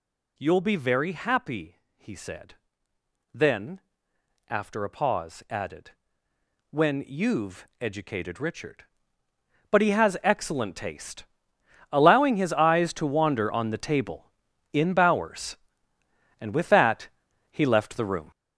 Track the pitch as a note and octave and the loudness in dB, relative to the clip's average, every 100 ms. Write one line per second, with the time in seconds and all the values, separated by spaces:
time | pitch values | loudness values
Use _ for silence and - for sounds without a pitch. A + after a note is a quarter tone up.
0 | _ _ _ _ C#3+ F3+ F#3 G3 B2+ B2+ | _ _ _ _ 0 0 0 -2 0 0
1 | D#3+ D#3+ - B3+ - A2+ D#2+ _ _ _ | -2 -6 -2 -2 -2 -10 -10 _ _ _
2 | - F#2+ - E2 - - _ _ _ _ | -18 -14 -12 -14 -16 -20 _ _ _ _
3 | _ _ _ A2+ D3+ A2 A2+ F#3+ _ _ | _ _ _ 0 2 2 -6 -16 _ _
4 | _ _ _ _ _ A2 G2 A2 G2+ - | _ _ _ _ _ -8 -6 -8 -8 -2
5 | C#3 G2 E2 - - A2 F#2 E2 - _ | -2 -2 -6 -18 -10 -8 -8 -12 -20 _
6 | _ _ _ _ _ _ _ C#3+ D#3 C#3 | _ _ _ _ _ _ _ -2 0 0
7 | - C#3 A#3 F3 G2+ F2+ - _ A#2 G2+ | -8 -4 -2 -2 -4 -10 -20 _ -8 -8
8 | - G2 F2 E2+ D#3 - - - - _ | -8 -8 -8 -6 -8 -8 -18 -20 -20 _
9 | _ _ _ _ _ _ _ G#3 G#3+ G3+ | _ _ _ _ _ _ _ 4 4 4
10 | A3 F3+ - G#3 - D3 G#2 - G2 D2 | 2 2 0 0 -2 -4 -4 -4 -10 -10
11 | - - - _ _ _ _ _ - D3 | -16 -18 -20 _ _ _ _ _ -4 6
12 | D#3 A#3 C#4+ G3+ F#3 D3 D#3+ E3 E3+ - | 8 8 4 0 -2 2 4 4 0 -2
13 | D#3 D3 D#3 C3 G#2 A#2 A2+ G#2+ - C#3+ | -2 0 0 0 -2 -2 -4 -6 -2 -2
14 | G#2+ D#2 _ _ _ _ _ D3 E3 F#3 | -2 -12 _ _ _ _ _ -2 0 4
15 | F3 C3 D#2+ - - - _ _ _ _ | 4 2 -4 -10 -14 -14 _ _ _ _
16 | _ _ _ _ A2+ B2 F3 G3 B2 A2 | _ _ _ _ -6 -4 4 4 4 0
17 | - _ _ _ _ - C#3+ A2 - - | -10 _ _ _ _ -2 2 2 2 -8
18 | G#2 F#2 D#2 _ _ | -4 -4 -8 _ _